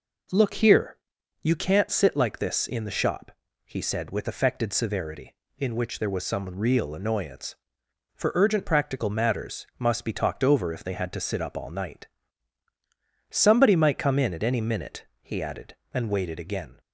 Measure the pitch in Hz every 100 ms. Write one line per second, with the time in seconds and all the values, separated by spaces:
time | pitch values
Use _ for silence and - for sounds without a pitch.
0 | _ _ _ 190 208 - 220 147 - -
1 | _ _ _ _ 156 160 - 196 - -
2 | 196 143 117 - 92 - - 120 107 -
3 | 107 - - _ _ _ _ 98 - 92
4 | 82 101 - - 131 - 104 - 110 98
5 | 80 78 65 _ _ _ 131 117 117 -
6 | 107 95 - 101 95 90 113 127 73 78
7 | 104 110 80 65 - - _ _ _ _
8 | _ _ 147 170 202 208 - 151 - 135
9 | 107 104 113 85 - - - _ 120 113
10 | - - 104 - 131 143 87 80 - 90
11 | 90 - - 95 80 76 65 87 87 -
12 | - _ _ _ _ _ _ _ _ _
13 | _ _ _ - 202 233 233 175 156 -
14 | 143 135 123 82 110 127 110 107 67 -
15 | _ _ _ 101 76 71 - - _ 135
16 | 113 101 87 78 85 98 71 - _